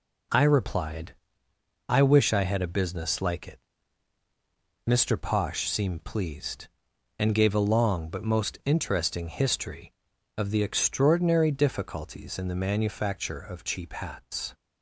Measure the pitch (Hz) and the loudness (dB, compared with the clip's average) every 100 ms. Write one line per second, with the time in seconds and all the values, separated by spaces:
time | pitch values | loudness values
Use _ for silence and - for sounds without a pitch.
0 | _ _ _ 120 147 143 - 92 78 80 | _ _ _ 4 6 4 2 -2 -2 -6
1 | 80 - _ _ _ _ _ _ - 123 | -10 -14 _ _ _ _ _ _ 0 4
2 | 139 143 - 104 92 98 87 95 92 90 | 8 6 6 2 2 0 0 0 -2 -4
3 | 80 - 92 85 - - _ _ _ _ | -4 -2 -2 -2 -8 -18 _ _ _ _
4 | _ _ _ _ _ _ _ _ - 120 | _ _ _ _ _ _ _ _ 0 0
5 | - 110 - 107 82 - - - 98 85 | 2 -2 0 0 0 -4 -4 -2 -2 -4
6 | - 107 87 71 - - - _ _ _ | -6 -4 -4 -6 -10 -12 -16 _ _ _
7 | _ - 107 107 107 104 104 113 113 90 | _ -2 0 4 4 4 2 4 4 2
8 | 82 - 110 110 - - - 156 - 92 | -2 -4 0 0 -2 -6 0 0 2 0
9 | 85 87 82 - 135 - - 71 - _ | 0 -4 -8 -2 0 0 -6 -10 -16 _
10 | _ _ _ - 101 107 104 - - - | _ _ _ -6 -2 0 0 0 -2 2
11 | 139 170 175 165 160 139 143 - - 82 | 2 4 2 2 2 2 0 0 -6 -6
12 | 78 - 82 - 92 90 95 104 110 - | -8 -10 -10 -4 -2 -2 0 0 0 -2
13 | 101 98 - 73 - 87 - - 87 - | -4 -4 -6 -8 -8 -10 -6 -8 -8 -10
14 | 87 - _ - - - _ _ | -10 -12 _ -10 -10 -12 _ _